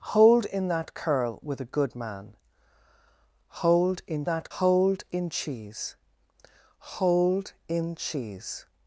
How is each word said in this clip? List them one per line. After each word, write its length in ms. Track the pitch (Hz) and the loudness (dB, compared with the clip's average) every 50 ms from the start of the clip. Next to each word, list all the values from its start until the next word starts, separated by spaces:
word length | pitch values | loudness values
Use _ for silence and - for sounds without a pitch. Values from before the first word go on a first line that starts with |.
Hold 440 | - - - 214 220 226 233 240 214 | -10 0 6 8 8 8 8 6 2
in 200 | - - 196 190 | -2 -4 -2 0
that 280 | 180 170 165 160 - _ | 0 -2 -2 -2 -6 _
curl 440 | - - 165 147 131 123 120 110 - - | -6 -2 0 2 2 2 -2 -4 -6 -6
with 180 | 147 139 127 | -8 -6 -6
a 100 | 131 120 | -6 -4
good 240 | - 151 143 127 - | 0 0 0 0 -2
man. 400 | 123 120 110 101 98 101 104 104 _ _ _ _ _ _ _ _ _ _ _ _ _ _ _ _ _ _ _ _ _ _ _ - - | -8 -8 -8 -8 -10 -12 -16 -20 _ _ _ _ _ _ _ _ _ _ _ _ _ _ _ _ _ _ _ _ _ _ _ -10 0
Hold 400 | - 170 170 175 175 185 190 - - | 2 4 4 4 4 0 -2 -4 -6
in 180 | - 160 147 147 | -6 -6 -4 -2
that. 280 | 175 165 165 - - - - | -4 -4 -4 -6 -10 -6 0
Hold 460 | 190 185 185 185 185 196 196 190 - _ | 2 4 4 4 4 2 0 -2 -6 _
in 180 | - 180 180 170 | -6 -4 -4 -4
cheese. 640 | - - - 160 135 113 107 104 107 - - - - _ _ _ _ _ _ _ _ _ - _ _ _ _ _ _ _ | -6 -6 -6 -6 -8 -8 -10 -14 -12 -12 -12 -14 -14 _ _ _ _ _ _ _ _ _ -20 _ _ _ _ _ _ _
Hold 760 | - - - - 190 180 175 175 180 180 185 196 190 - _ _ _ - | -18 -16 -6 0 2 2 4 4 4 2 2 0 -4 -8 _ _ _ -4
in 260 | 170 170 165 170 170 | -4 -2 -2 -4 -6
cheese. 720 | - - - - 143 120 107 101 92 - - - - - _ _ _ _ | -8 -8 -6 -6 -6 -6 -6 -10 -10 -10 -12 -12 -12 -14 _ _ _ _